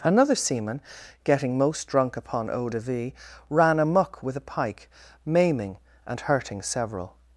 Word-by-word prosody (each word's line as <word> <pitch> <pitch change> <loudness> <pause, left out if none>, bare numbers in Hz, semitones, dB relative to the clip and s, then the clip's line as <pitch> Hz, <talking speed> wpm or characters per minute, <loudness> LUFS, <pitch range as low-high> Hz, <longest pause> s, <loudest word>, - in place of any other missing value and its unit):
Another 260 - +6
seaman, 120 - -2 0.4
getting 135 -3 +2
most 140 +3 +1
drunk 130 -3 +1
upon 115 -1 -5
eau 120 -1 -3
de 115 -1 -3
vie 125 +2 -5 0.4
ran 160 0 +5
amuck 170 +2 +2
with 130 +1 -5
a 140 - -6
pike, - - -6 0.4
maiming 155 - +2 0.3
and 120 +1 -6
hurting 125 -9 -1
several. 100 - -5
130 Hz, 145 wpm, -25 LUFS, 115-155 Hz, 0.4 s, Another